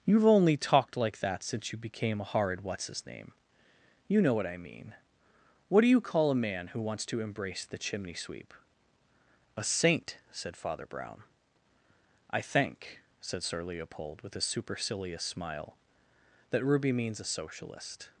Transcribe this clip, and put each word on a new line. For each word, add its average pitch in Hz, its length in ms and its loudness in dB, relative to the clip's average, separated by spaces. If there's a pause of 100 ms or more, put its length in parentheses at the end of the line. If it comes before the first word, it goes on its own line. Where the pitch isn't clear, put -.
"You've 220 220 6
only 190 320 8
talked - 400 2
like 113 220 0
that 95 240 -2
since - 280 -6
you 117 60 -8
became 113 420 -2
a 98 120 -8
horrid 95 320 2
what's 95 240 -6
his - 180 -10
name. 58 260 -14 (760)
You 208 140 6
know 143 120 6
what 104 140 2
I 90 100 -6
mean. 80 380 -14 (760)
What 196 120 8
do 233 60 6
you 247 140 8
call 156 300 2
a 135 40 2
man 98 380 -2
who 117 80 -4
wants 107 260 -4
to 120 120 -2
embrace 101 480 -6
the 104 100 -10
chimney 95 380 -6
sweep?" - 360 -12 (1040)
"A 107 80 -4
saint," - 540 0 (140)
said - 260 -10
Father 80 300 -6
Brown. 60 340 -10 (1080)
"I 113 100 0
think," - 600 -2 (160)
said - 240 -6
Sir 85 200 -4
Leopold, 82 580 -8
with - 140 -14
a 95 60 -6
supercilious 95 840 -6
smile, 80 540 -8 (720)
"that 120 160 0
Ruby 139 260 2
means 117 280 -2
a - 120 -8
Socialist." - 760 -10 (120)